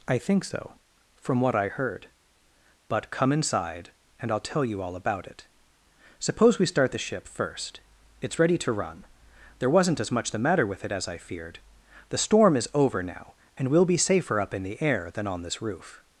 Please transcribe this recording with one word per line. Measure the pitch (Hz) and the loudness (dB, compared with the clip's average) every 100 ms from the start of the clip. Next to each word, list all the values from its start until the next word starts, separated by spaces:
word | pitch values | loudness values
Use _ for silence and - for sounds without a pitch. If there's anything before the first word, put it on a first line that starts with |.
| - | 0
"I | 127 | -2
think | - 196 | 2 0
so, | - - - - _ _ _ | 0 -10 -10 -18 _ _ _
from | _ - 127 | _ -2 2
what | 127 | 2
I | 110 101 | 2 -2
heard. | - 131 92 - _ _ _ _ _ _ _ _ | -4 -6 -6 -16 _ _ _ _ _ _ _ _
But | 110 - | -4 -4
come | - 131 | 0 2
inside | 151 151 107 85 85 98 _ _ _ | 2 0 -2 -4 -10 -16 _ _ _
and | 113 | -4
I'll | 107 | -4
tell | - 160 | -2 -2
you | 127 98 | -2 -4
all | 92 | -6
about | 90 113 98 - | -4 -4 -4 -8
it." | - - _ _ _ _ _ - _ | -18 -20 _ _ _ _ _ -20 _
"Suppose | - - 233 - | -6 6 6 6
we | |
start | 180 - 131 | 2 2 2
the | 113 | 0
ship | - 95 - | -6 -8 -12
first? | - 90 - - - _ _ - - | -6 -6 -4 -12 -14 _ _ -20 -12
It's | 127 - | -8 0
ready | 170 170 | 2 2
to | - | 0
run. | 104 80 85 - - - - - - | -4 -6 -10 -20 -20 -20 -20 -20 -4
There | 127 | 2
wasn't | 180 180 147 | 4 4 0
as | 107 | 0
much | 120 - | -2 -2
the | 107 | -2
matter | 135 180 | 0 2
with | 107 95 | 0 -2
it | 101 | -6
as | 98 92 | -6 -6
I | 87 | -10
feared. | - 87 82 - - - _ - - | -12 -12 -12 -16 -20 -20 _ -20 -8
The | - | -4
storm | - 214 214 | 4 6 8
is | 135 107 | 6 2
over | 147 135 104 | 2 2 0
now, | 90 - - _ _ - | -6 -10 -16 _ _ -4
and | 131 | 2
we'll | 156 | 4
be | 180 175 | 4 2
safer | - 190 - 107 | 4 2 2 -2
up | 95 | -2
in | 101 | -4
the | 92 110 | -6 -4
air | 156 113 85 | -2 0 -4
than | - 101 | -6 -4
on | 90 | -4
this | 85 - | -6 -6
roof. | 113 90 - - _ _ | -6 -8 -14 -20 _ _